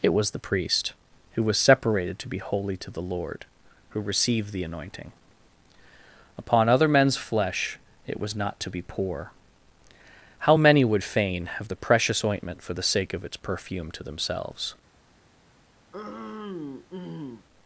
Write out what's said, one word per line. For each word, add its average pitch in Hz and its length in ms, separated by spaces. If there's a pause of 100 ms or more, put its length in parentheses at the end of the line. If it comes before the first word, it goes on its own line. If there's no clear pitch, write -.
It 85 120
was 104 180
the - 80
priest, - 540 (400)
who 117 100
was 110 140
separated 101 600
to - 80
be 123 120
holy 101 380
to - 140
the 82 100
Lord, 87 440 (440)
who 110 120
received 104 500
the 95 120
anointing: 82 480 (1300)
upon 113 300
other 135 200
men's 139 300
flesh - 600 (300)
it - 120
was 104 160
not 101 260
to - 80
be 90 120
pour. 90 500 (1080)
How 156 180
many 147 280
would 107 200
fain 92 560
have 107 100
the 92 80
precious - 480
ointment 98 380
for 92 120
the 82 100
sake 95 300
of 92 100
its - 140
perfume 90 540
to - 120
themselves - 720 (3000)